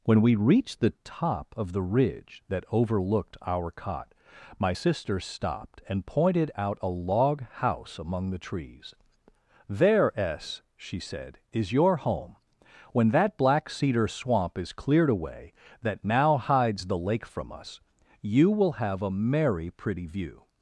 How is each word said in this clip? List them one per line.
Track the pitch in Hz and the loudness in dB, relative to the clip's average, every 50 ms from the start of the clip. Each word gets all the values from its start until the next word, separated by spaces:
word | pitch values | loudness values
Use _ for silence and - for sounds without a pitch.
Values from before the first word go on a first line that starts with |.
| _ | _
When | - 113 110 | 6 6 6
we | 110 120 117 | 8 6 4
reached | 101 104 120 185 262 - - - _ | 4 6 6 6 4 4 0 -4 _
the | 120 104 - _ _ | 0 0 0 _ _
top | - - - 165 170 117 78 - _ - | -18 -8 -4 -2 -2 -2 -4 -8 _ -8
of | 120 107 87 87 | -8 -8 -4 -2
the | 101 | -4
ridge | 92 90 104 131 131 95 65 - - - - - _ - | -2 0 2 2 2 2 0 -6 -16 -20 -20 -20 _ -6
that | 95 - - _ | -6 -6 -4 _
overlooked | - 113 120 107 113 101 92 95 107 104 87 _ - - - | 0 0 2 2 0 -2 0 0 0 -2 -2 _ -16 -12 -6
our | 92 90 90 87 82 | -4 -4 -2 -4 -6
cot, | - - - 104 87 67 60 _ _ _ _ - - - - - - | -8 -8 -8 -8 -8 -8 -10 _ _ _ _ -20 -20 -20 -20 -20 -6
my | _ 95 92 | _ -2 -2
sister | 87 - - 175 165 - - - 101 90 | -2 0 0 -2 -2 -2 -4 -4 -4 -4
stopped, | - - - - - 87 71 - 120 _ _ - - - | -6 -10 -10 -6 -6 -6 -6 -8 -12 _ _ -20 -8 -4
and | 95 98 - | -4 -4 -4
pointed | - - 143 165 185 175 175 160 143 - | -2 0 2 2 2 2 2 -2 -2 -4
out | - 101 101 104 - | -6 -4 -4 -4 -4
a | - 92 | -4 -4
log | 90 87 87 90 95 113 131 143 147 147 | -4 -4 -2 0 2 2 2 2 0 -4
house | 123 - - - - 120 - - - - - - | -8 -16 -8 -4 -2 -2 -2 -4 -8 -16 -14 -12
among | 82 80 92 90 92 95 | -8 -6 -6 -4 -4 -4
the | 92 87 | -6 -6
trees. | - - 104 90 73 62 60 - - - - _ _ _ _ _ _ - _ _ _ _ _ _ _ - | -8 -8 -8 -8 -8 -10 -18 -20 -20 -20 -20 _ _ _ _ _ _ -20 _ _ _ _ _ _ _ -10
"There, | 104 101 160 202 220 208 151 117 _ | 0 4 4 4 6 4 2 2 _
S," | 107 98 85 76 - - - - - _ _ _ | 0 -2 -2 -4 -6 -10 -14 -16 -16 _ _ _
she | _ - - - 90 | _ -12 -10 -8 -8
said, | - - - 71 65 67 - _ _ _ | -8 -8 -10 -10 -10 -12 -16 _ _ _
"is | - 117 107 87 | -4 -2 -2 0
your | 110 139 165 190 185 | 2 2 4 4 2
home. | 143 - 123 101 80 78 - - _ _ _ _ _ _ _ - - - - | 0 -2 -2 -2 -2 -6 -12 -18 _ _ _ _ _ _ _ -20 -20 -20 -2
When | - 123 113 113 | 2 4 4 6
that | 107 151 196 220 _ | 6 4 2 2 _
black | - 139 131 139 151 _ - | 0 2 4 4 2 _ -4
cedar | - - 147 139 123 117 110 | -4 -2 0 2 2 2 0
swamp | 101 - - - 123 120 104 90 85 _ | 0 -2 -8 -2 0 0 0 0 -2 _
is | 98 90 - | -8 -8 -8
cleared | - - - - 143 165 165 143 | -10 -8 -2 2 2 4 4 4
away, | 113 92 78 71 76 - - - _ _ - - - _ | 2 0 -2 -8 -10 -14 -18 -20 _ _ -20 -20 -20 _
that | - 110 95 - - | -6 -6 -6 -4 -2
now | 101 113 127 143 156 151 139 | 0 2 4 4 4 2 2
hides | - - 139 131 123 117 104 95 95 | 2 2 2 4 4 2 0 -2 -4
the | 90 101 87 | -4 -4 -2
lake | 87 95 113 117 - | 0 -2 -2 -2 -4
from | - - - 71 - | -8 -10 -10 -10 -10
us, | - - 80 - - - _ _ _ _ _ _ _ _ | -14 -16 -16 -18 -20 -20 _ _ _ _ _ _ _ _
you | - 104 107 131 160 196 | -6 2 4 6 6 6
will | 214 208 202 175 135 - | 4 2 2 0 0 -2
have | 120 101 98 92 | -4 -4 -2 -2
a | 104 98 | -4 -4
merry | 95 98 107 120 139 156 156 135 98 82 82 90 | -2 -2 0 0 2 2 2 2 0 -2 -4 -8
pretty | - - - 117 95 85 87 | -10 -6 -4 -4 -4 -4 -6
view." | 78 78 98 87 71 - - _ _ _ _ | -8 -6 -6 -6 -6 -10 -16 _ _ _ _